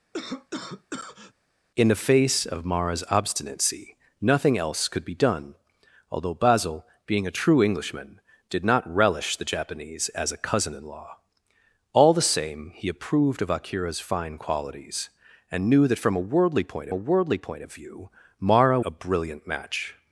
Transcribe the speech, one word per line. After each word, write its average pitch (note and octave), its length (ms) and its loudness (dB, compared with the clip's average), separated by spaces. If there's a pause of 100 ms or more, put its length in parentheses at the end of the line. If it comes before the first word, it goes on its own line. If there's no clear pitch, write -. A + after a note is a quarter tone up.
(1800)
In A#2 120 6
the A2 80 4
face C3+ 500 2
of E2 180 -8
Mara's E2+ 460 -2
obstinacy, - 880 -2 (260)
nothing C3+ 340 4
else D#2+ 320 -4
could - 160 -6
be F2 120 -10
done, D#2 400 0 (560)
although E2+ 240 -4
Basil, G#2+ 500 2 (220)
being G#2 180 0
a F2+ 60 -6
true D3+ 320 4
Englishman, D2 560 -4 (280)
did F2 160 -4
not A#2+ 240 2
relish F2 500 2
the - 60 -8
Japanese D#2 680 -8
as D#2+ 220 -4
a E2 60 -10
cousin F2 380 -2
in D2 100 -16
law. D2+ 320 -16 (760)
All D3+ 220 8
the E3 80 2
same, D#2 540 -4
he - 120 -4
approved C#3+ 540 0
of F2+ 80 -2
Akira's F2 500 -4
fine E2 380 -4
qualities, C#2+ 720 -6 (400)
and F#2 180 -2
knew C#3 200 6
that A#2 100 2
from G2+ 180 0
a F#2 120 -4
worldly D3+ 360 2
point D2 280 -10
a F#2+ 120 -4
worldly D#3 340 0
point D#2 240 -10
of - 120 -16
view - 360 -16 (280)
Mara B2 460 4
a F#2 60 -2
brilliant E2 560 -4
match. - 480 -8 (180)